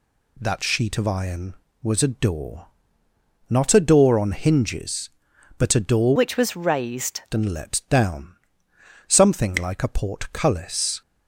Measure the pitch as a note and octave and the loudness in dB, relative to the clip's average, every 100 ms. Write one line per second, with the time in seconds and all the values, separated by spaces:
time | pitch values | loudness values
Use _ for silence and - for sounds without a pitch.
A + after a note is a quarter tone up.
0 | _ _ _ - G#2+ F#2+ - - A2 - | _ _ _ -8 -6 -4 -4 -2 -2 -2
1 | G#2 F#2+ F#2 F2 F#2 - _ _ A2 A2 | -2 -2 -4 -8 -10 -14 _ _ -4 0
2 | C#3+ A2+ A2+ D#2+ B1+ A#1+ - _ _ _ | 0 0 -2 -2 -10 -14 -20 _ _ _
3 | _ _ _ _ _ A#2+ C3+ A3 D3+ D3+ | _ _ _ _ _ 0 4 4 6 6
4 | C3+ A2+ G#2 F#2+ D#3 D#3 A2 - - - | 6 4 0 0 2 2 0 -4 -8 -10
5 | - _ _ _ _ - B2 - G2 A2+ | -12 _ _ _ _ -6 0 0 2 2
6 | A#2+ C#3+ B3 - B3 F3 E3+ C#3+ A#2+ B2 | 4 2 2 0 -2 -2 -2 -2 -4 -8
7 | - - - A2+ G#2+ E2 - - _ C3+ | -8 -10 -6 -2 -2 -4 -6 -8 _ 2
8 | G2+ D2 C#2 _ _ _ _ _ - - | 2 -4 -14 _ _ _ _ _ -20 -20
9 | _ - G3+ - G#2+ F2 F2 G2 - - | _ 4 4 4 -2 -2 -6 -6 -4 -4
10 | G2 G2+ - - D#3 D#2+ - - - - | -4 -8 -12 -2 -2 -2 -6 -8 -6 -8
11 | _ _ | _ _